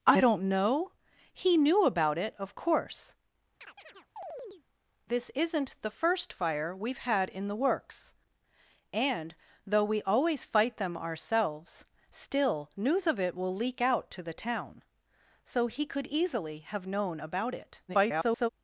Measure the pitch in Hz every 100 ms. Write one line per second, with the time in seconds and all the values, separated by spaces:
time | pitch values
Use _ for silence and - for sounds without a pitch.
0 | - 285 247 196 190 190 202 285 381 _
1 | _ _ - - 359 349 285 381 330 175
2 | 156 151 208 - 190 - - 302 - -
3 | - _ _ _ _ _ - - - 381
4 | - - 659 587 466 349 _ _ _ _
5 | _ 233 - - 330 320 269 - 214 -
6 | 330 370 - - 170 151 160 190 220 254
7 | 254 202 190 185 202 214 269 175 - -
8 | - _ _ _ _ _ _ _ _ 202
9 | 269 196 160 - _ _ - 208 208 214
10 | 196 220 330 302 - 214 240 - 185 170
11 | 165 160 - 226 180 151 170 - - _
12 | _ - - 277 269 151 147 - 226 370
13 | 349 220 180 175 185 190 254 247 247 240
14 | - - 165 160 233 226 131 - _ _
15 | _ _ _ _ - 247 240 - 294 277
16 | 254 302 349 226 156 156 - 208 185 196
17 | 196 160 156 175 233 - - - - 185
18 | 214 - 233 233 233 _